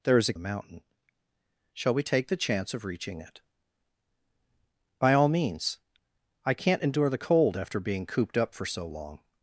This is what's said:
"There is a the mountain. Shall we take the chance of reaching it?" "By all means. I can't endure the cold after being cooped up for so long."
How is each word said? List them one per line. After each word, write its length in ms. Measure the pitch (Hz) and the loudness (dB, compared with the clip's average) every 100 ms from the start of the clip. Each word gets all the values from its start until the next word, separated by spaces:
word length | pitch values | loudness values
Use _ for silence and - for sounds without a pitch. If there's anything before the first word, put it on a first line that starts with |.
"There 140 | - 123 | 6 4
is 120 | 107 | 4
a 40 | |
the 60 | 87 | -4
mountain. 440 | 95 104 - 87 _ _ _ _ _ _ _ _ _ | -6 -8 -10 -20 _ _ _ _ _ _ _ _ _
Shall 220 | - 131 | -4 0
we 80 | 123 | 0
take 260 | 143 135 131 | 0 -2 0
the 80 | 185 | -4
chance 380 | - 101 95 | -2 -2 -4
of 100 | 120 | -8
reaching 360 | 101 90 - 85 | -8 -8 -10 -10
it?" 200 | 90 - _ _ _ _ _ _ _ _ _ _ _ _ _ _ _ _ | -14 -20 _ _ _ _ _ _ _ _ _ _ _ _ _ _ _ _
"By 140 | 131 | 4
all 160 | 139 147 | 6 4
means. 500 | 165 135 78 - - _ _ _ _ _ _ | 4 0 -2 -8 -8 _ _ _ _ _ _
I 100 | 135 | -4
can't 280 | 131 180 185 | 0 0 2
endure 260 | 147 143 143 | 0 2 0
the 100 | 131 | -2
cold 400 | - 165 135 92 | 2 4 4 2
after 220 | - 104 | -4 -4
being 280 | 98 98 90 | -2 -4 -2
cooped 300 | - 107 117 | -2 0 0
up 180 | 113 | -2
for 100 | - | -4
so 220 | - - 85 | -8 -8 -8
long." 340 | 78 76 76 _ _ | -10 -12 -14 _ _